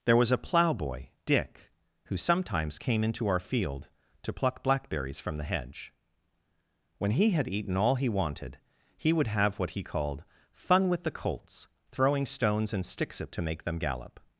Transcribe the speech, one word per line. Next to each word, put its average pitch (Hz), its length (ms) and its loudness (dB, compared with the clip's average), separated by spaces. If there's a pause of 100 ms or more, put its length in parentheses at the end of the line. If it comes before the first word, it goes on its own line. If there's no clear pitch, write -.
There 120 120 6
was 120 140 4
a 123 60 4
plowboy, 95 720 0 (180)
Dick, - 420 -2 (360)
who 95 120 -2
sometimes 98 640 0
came 110 240 0
into 110 240 -2
our 92 120 2
field 73 500 -4 (340)
to 107 100 -4
pluck - 300 -4
blackberries 73 560 2
from 80 160 -4
the 73 80 -2
hedge. 71 500 -6 (1040)
When 101 140 0
he 190 200 4
had 156 160 0
eaten 92 300 -2
all 113 180 2
he 127 140 -2
wanted 76 480 -4 (400)
he 156 160 2
would 156 140 2
have 104 300 2
what 90 140 -2
he 101 100 -4
called 73 420 -4 (280)
fun 185 380 2
with 175 140 -2
the 151 80 -2
colts, - 560 -6 (240)
throwing 139 360 2
stones 107 460 0
and 95 120 -2
sticks - 340 -4
at 78 120 -6
to - 100 -4
make 82 240 -4
them 85 120 -2
gallop. 67 440 -4 (180)